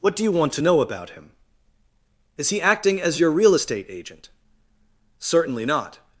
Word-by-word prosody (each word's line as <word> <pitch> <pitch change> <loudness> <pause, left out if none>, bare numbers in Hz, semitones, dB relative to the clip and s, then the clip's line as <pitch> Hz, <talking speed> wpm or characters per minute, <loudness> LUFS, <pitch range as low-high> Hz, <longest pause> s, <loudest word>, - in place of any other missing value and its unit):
"What 200 0 0
do 210 - -4
you 215 - +1
want 160 -7 0
to 145 - -4
know 170 +4 +3
about - - -6
him?" - - -23 1.0
"Is 145 - -1
he 205 +1 -1
acting 195 -1 +2
as 170 -1 -2
your 165 -1 +4
real 400 - +5
estate - - -2
agent?" 370 -3 -16 0.9
"Certainly 130 -9 -1
not." - - -3
180 Hz, 175 wpm, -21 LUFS, 160-205 Hz, 1.0 s, real